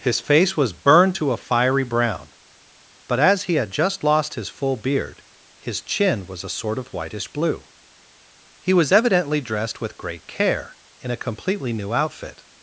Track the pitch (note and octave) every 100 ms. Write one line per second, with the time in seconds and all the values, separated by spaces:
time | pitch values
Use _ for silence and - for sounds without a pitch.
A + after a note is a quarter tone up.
0 | B2+ A2+ - D3 F3+ - B2 E2+ C#3+ D#3+
1 | F#3+ F3+ D3 A#2 - A#2+ B2+ C3+ B2+ A#2
2 | A#2+ E2 C#2+ - - _ _ - - -
3 | - B2 D#3 G3 - D#3+ G#2+ A#2+ F3+ -
4 | D3 D3+ D3 - G2+ - C3+ B2+ C3 C#3
5 | D2+ - - - - - - G#2 - -
6 | G3+ A2+ F#2 F2+ F#2 - A2 A#2 B2 F2+
7 | E2 G#2 - D3 E3 D2+ - - _ _
8 | _ _ - - - _ - F#3 D3 F#3+
9 | A#3+ F#3 D3 D3+ C3 G#2+ A2 - A2 -
10 | F2+ E2+ - - G3+ F#2+ - - - _
11 | B2 A#2+ - A2+ - G3+ C3 A2+ G2+ B2
12 | D3+ - C#2+ - - -